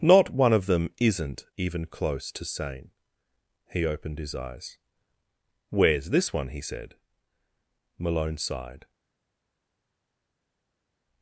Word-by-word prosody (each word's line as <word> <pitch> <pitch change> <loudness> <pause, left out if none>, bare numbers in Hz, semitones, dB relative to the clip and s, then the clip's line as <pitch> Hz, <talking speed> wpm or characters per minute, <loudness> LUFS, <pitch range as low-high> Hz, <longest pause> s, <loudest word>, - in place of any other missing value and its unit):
Not 185 +3 +9
one 130 -2 +5
of 110 -4 +5
them 85 -4 +1
isn't 90 - +1
even 90 -2 -3
close 80 - -4
to - - -8
sane." 70 -1 -6 0.8
He 85 -2 0
opened 75 0 -4
his 75 -2 -6
eyes. 65 -1 -9 0.9
"Where's 75 -3 +4
this - - +3
one?" 65 - -2
he 75 +2 -9
said. - - -8 1.0
Malone 80 -2 -1
sighed. 65 -3 -6
80 Hz, 105 wpm, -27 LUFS, 70-90 Hz, 1.0 s, Not